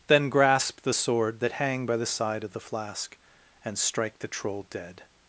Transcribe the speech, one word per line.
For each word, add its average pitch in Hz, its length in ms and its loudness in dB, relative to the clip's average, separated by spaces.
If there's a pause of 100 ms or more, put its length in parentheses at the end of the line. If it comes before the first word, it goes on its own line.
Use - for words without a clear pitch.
Then 143 220 6
grasp 135 520 4
the 131 120 0
sword 113 480 0
that 120 140 0
hang 131 320 -2
by 117 120 0
the 113 80 0
side 110 380 -2
of 104 100 -10
the 113 60 -6
flask - 580 -8 (460)
and 104 140 -4
strike - 420 -2
the 110 80 -6
Troll 101 420 -6
dead." 90 340 -12 (240)